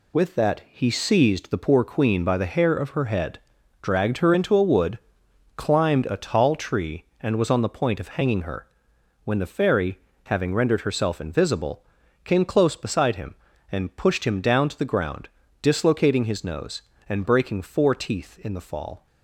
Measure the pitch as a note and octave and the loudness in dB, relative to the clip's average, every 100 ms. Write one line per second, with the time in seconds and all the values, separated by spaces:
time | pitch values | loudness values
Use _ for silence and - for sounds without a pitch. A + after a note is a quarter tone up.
0 | _ D3 F3+ - G#2+ F#2 _ - B2 - | _ -2 0 2 0 0 _ -2 -2 -2
1 | - G#3 A#2+ F#2 - G2+ - C3+ A2+ - | 2 4 4 2 -4 -4 4 2 2 0
2 | C3+ F#2+ F2 F#2 F2+ E3+ E3+ D3+ C#3 D3+ | 2 2 0 0 -2 0 0 0 -4 -4
3 | A#2+ G#2 E2 - _ _ _ _ - F#2 | -2 -2 -4 -8 _ _ _ _ -2 0
4 | G#2 C3 E3+ F3 F3+ G3+ G3 A2 F2 A#2 | 0 2 2 2 2 2 4 2 2 -6
5 | _ _ _ _ _ - - D3+ D#3+ C#3 | _ _ _ _ _ -10 0 2 4 2
6 | - G2+ - A2+ C3 D#3 - A#2 D#2+ D#2 | 0 -6 -2 2 2 0 -4 -4 -4 -10
7 | _ _ A2+ A2 A2+ B2+ A2 - C3+ G2+ | _ _ -4 -2 0 0 0 -2 -4 -2
8 | F2 - C3+ G2+ D#2+ B1 _ _ _ _ | -6 -4 -2 -2 -4 -10 _ _ _ _
9 | _ _ - G#2 F#2 - G3+ A#2+ F#2 - | _ _ -4 -4 -4 0 2 2 0 -6
10 | _ _ - G2 F2+ G2 B2 G#2+ G#2 - | _ _ -4 -2 0 0 0 0 -2 -2
11 | F#2+ E2 D#2 A#2 F3+ G2 D2+ D#2 _ _ | -2 -2 -4 0 0 0 -4 -10 _ _
12 | _ _ - F3+ F3+ - E3+ - - - | _ _ -2 0 2 4 2 0 -4 0
13 | C3+ F#2 D2 - _ _ _ F#2+ F#2 - | 0 -2 -10 -16 _ _ _ -4 -4 0
14 | F#3+ - C3 G2 G#2 B2+ D3 - C3+ G#2 | 0 0 -2 0 2 2 0 -4 -4 -2
15 | D#2 C#2 - _ _ _ D3 D3+ E3 D3+ | -4 -8 -14 _ _ _ -2 2 2 4
16 | D3+ C3 A2+ G#2 F2+ D2+ - - _ _ | 2 2 -2 -4 -6 -8 -10 -14 _ _
17 | - G2+ F#2+ B2 B2+ G2+ - - C#3+ B2+ | -6 -4 2 2 2 -6 -4 0 0 0
18 | - G2 - - A2 F#2 - D2+ C#2+ G2 | -4 -6 -8 -12 -8 -8 -8 -10 -10 -14
19 | _ _ | _ _